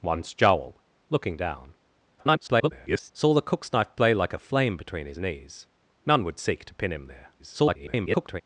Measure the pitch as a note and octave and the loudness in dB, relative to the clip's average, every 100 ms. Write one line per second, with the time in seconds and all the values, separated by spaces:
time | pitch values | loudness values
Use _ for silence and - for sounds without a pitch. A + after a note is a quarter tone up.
0 | F2 E2 - - G#2+ F2 C2 - _ _ | -2 -4 -6 4 6 6 0 -16 _ _
1 | _ D3+ G#2 E2 F2 D2 C2+ _ _ _ | _ -2 -2 -4 -6 -6 -14 _ _ _
2 | _ _ - D#3 - A#2+ D#3 - - - | _ _ 0 0 2 2 2 -4 -4 -4
3 | - - D3+ D3 - E3+ - A#2 G#2+ - | -4 0 4 4 2 -6 -2 -2 -2 2
4 | A#2 G#2+ F2 - - C3+ B2+ F2 - F2 | 2 4 0 -4 -2 0 0 -2 -8 -10
5 | C#2+ C#2+ F#2 C#2+ C2+ - - _ _ _ | -8 -6 -6 -6 -14 -20 -20 _ _ _
6 | - D3 E2+ D2+ - F2+ - - F#2+ D2+ | 0 2 0 -4 -4 -4 -8 -8 -6 -6
7 | C2+ C2 - _ - - D3+ - - B2 | -10 -20 -20 _ -20 0 2 2 -4 -4
8 | F#2 - - F#2 | 0 -2 -2 -12